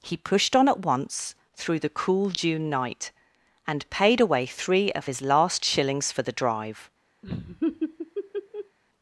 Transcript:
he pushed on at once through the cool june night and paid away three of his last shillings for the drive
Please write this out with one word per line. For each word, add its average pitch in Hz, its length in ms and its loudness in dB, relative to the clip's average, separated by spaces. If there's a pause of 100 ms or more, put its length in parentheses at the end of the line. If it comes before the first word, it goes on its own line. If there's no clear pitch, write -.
he 175 140 -6
pushed - 380 0
on 269 120 8
at 277 120 2
once 143 560 -4 (180)
through - 260 -2
the 151 140 -4
cool 190 380 0
june 160 400 -2
night 127 400 -4 (560)
and 151 240 -4
paid 226 280 4
away 147 280 2
three 190 460 0
of - 120 -6
his 127 180 -6
last 147 440 4
shillings 139 480 0
for 135 100 -2
the 120 100 -4
drive 110 560 -4 (2250)